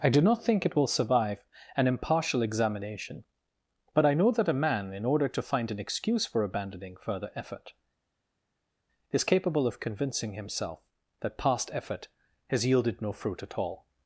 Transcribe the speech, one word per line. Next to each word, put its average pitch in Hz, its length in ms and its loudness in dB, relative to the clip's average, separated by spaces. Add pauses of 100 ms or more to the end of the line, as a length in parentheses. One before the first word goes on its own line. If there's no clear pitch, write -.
I 143 60 6
do 131 100 6
not 214 240 4
think 214 220 2
it 180 100 0
will 143 120 4
survive 113 560 0 (340)
an 131 80 2
impartial 131 560 2
examination; 107 800 -2 (720)
but 151 100 4
I 147 120 4
know 190 160 6
that 214 180 0
a 156 40 0
man, 117 420 0
in 101 100 -4
order 143 220 4
to - 160 -2
find 117 260 0
an 104 100 -2
excuse - 460 -2
for 110 180 0
abandoning 95 540 -6
further 98 380 -6
effort, - 380 -10 (1400)
is 143 120 0
capable 156 440 2
of 113 120 -2
convincing 113 540 -4
himself 95 540 -8 (340)
that - 160 -6
past 127 380 0
effort - 340 -8 (380)
has 120 180 0
yielded 123 380 2
no 104 100 -4
fruit - 300 -6
at - 160 -8
all. 92 280 -6 (200)